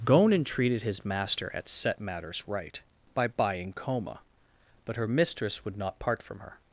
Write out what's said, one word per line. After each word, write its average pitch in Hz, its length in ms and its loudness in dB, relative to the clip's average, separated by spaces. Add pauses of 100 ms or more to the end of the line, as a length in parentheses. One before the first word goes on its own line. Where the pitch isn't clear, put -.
Gon 196 300 8
entreated 123 480 2
his 104 240 -4
master 98 480 -2
at - 160 -4
set - 320 0
matters 85 460 -6
right 98 340 -6 (320)
by 123 140 0
buying 95 460 0
Koma, - 480 -4 (640)
but 113 100 -4
her 110 140 -2
mistress 123 580 0
would 101 120 -6
not 95 220 -4
part - 240 -2
from 101 160 -14
her. 92 200 -16 (140)